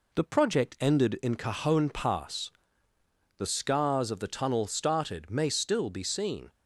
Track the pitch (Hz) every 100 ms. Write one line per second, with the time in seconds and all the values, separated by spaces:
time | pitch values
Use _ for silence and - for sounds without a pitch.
0 | _ - 165 - 285 151 120 - 135 151
1 | 117 104 123 117 117 104 147 160 151 -
2 | 131 90 71 - - _ _ _ _ _
3 | _ _ _ _ 95 - - 139 147 135
4 | 117 101 101 - 131 120 104 - 151 160
5 | 151 82 76 120 156 - - 226 127 95
6 | 92 - 202 101 64 _